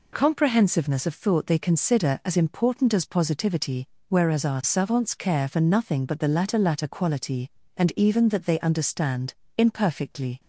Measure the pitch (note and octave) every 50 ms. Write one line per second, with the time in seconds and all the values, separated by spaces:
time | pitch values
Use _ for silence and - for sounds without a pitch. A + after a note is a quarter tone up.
0 | _ _ - - B3+ D#4 D4+ - D4+ C4+ A3+ A#3 G#3+ F3+ - E3 C#3+ D3 C#3 C3+
1 | - E3+ D3+ - - G#3 F3+ D#3 - - E3+ D#3+ - F3+ E3+ D#3+ - - B3 A3
2 | E3+ C#3 C3+ - _ - - F3+ E3 D#3+ - - A#3 B3 B3 - C4+ A#3 A3 F#3
3 | - _ - F3+ E3 D3 D3+ - - G#3 F3 D#3 - C#3+ C3 B2 C3 _ - -
4 | _ _ F#3 F3+ E3+ E3 D#3 D3 C3+ D3 C3+ C3 - - - F#3+ F#3+ F#3+ A#3 A#3+
5 | A#3 - - - - F#3+ E3 C#3+ C3+ C3+ - E3 D#3+ E3 F#3+ A3+ A#3 - D#3 C3
6 | C3 C3 D3+ D3+ D#3 D3 D3+ E3 F#3 G3 - A3 G3+ F3 D3+ - D3+ C#3+ - -
7 | F3+ E3 D3 C3+ - - C3+ B2+ B2+ - _ - - _ _ - F3+ E3+ - -
8 | G#3 G#3 G#3 A#3 A#3 A3 G#3+ F#3+ - - E3 D#3+ - E3 D#3+ D#3+ D3+ - - -
9 | D#3+ C3+ B2+ B2 B2+ C3 - _ - - _ - A#3 A#3 - - A3 F3 - -
10 | C#3+ - _ - C3 B2+ B2 - _